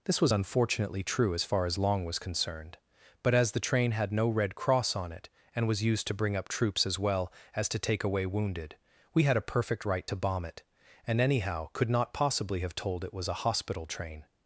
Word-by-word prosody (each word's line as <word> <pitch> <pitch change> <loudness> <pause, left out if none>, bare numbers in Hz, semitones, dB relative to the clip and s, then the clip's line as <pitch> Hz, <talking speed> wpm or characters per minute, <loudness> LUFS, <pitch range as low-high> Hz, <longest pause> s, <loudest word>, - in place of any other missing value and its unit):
This 185 -5 +2
was 150 -9 +6
unfortunately 105 -1 +1
true 105 -4 +1
as 85 - +2
far 95 -3 0
as 85 +1 -1
Long 100 -2 +1
was 85 +1 -2
concerned, 85 -2 -3 0.4
but 125 - +4
as 125 -3 +5
the - - -1
train 125 -3 +2
had 105 -2 -1
no 110 +2 +2
red 105 -3 0
cross 130 -6 +2
on 90 -4 -5
it, 80 - -14 0.3
and 115 -1 +1
was 110 -1 0
used 110 -1 +1
to 105 - -1
bring 105 -1 0
up 95 - -5
troops 100 -6 +2
as 95 0 -1
well 95 -3 0 0.2
as - - +1
to - - -1
take 110 -2 -1
away 95 -1 0
wounded, 95 -5 -4 0.4
we 160 -2 +5
had 135 -2 +5
a 110 - +3
perfect 115 +1 -2
right 95 -3 -1
to 100 - -4
bomb 95 -2 -2
it, 80 - -12 0.4
and 115 0 +1
anyhow 100 - +1
could 125 -3 0
not 120 0 +1
possibly 105 -10 0
have 90 -2 -5
told 90 -3 -4
it - - -9
was 95 -2 -4
a - - -4
hospital 80 - -1
train. 80 -3 -8
100 Hz, 225 wpm, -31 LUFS, 90-115 Hz, 0.4 s, was